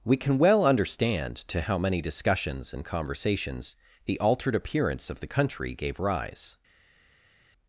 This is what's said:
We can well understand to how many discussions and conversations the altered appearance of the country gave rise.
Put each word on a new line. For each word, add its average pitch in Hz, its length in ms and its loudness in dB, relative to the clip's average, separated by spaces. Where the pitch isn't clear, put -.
We 131 140 4
can 139 220 0
well 190 260 6
understand 104 680 2
to 87 140 -2
how 98 160 0
many 90 240 0
discussions 76 720 -2
and 67 100 -8
conversations 73 920 -2
the - 140 -2
altered 117 360 2
appearance 98 560 -2
of 73 80 -10
the - 80 -8
country 135 480 -2
gave 143 240 -6
rise. - 580 -4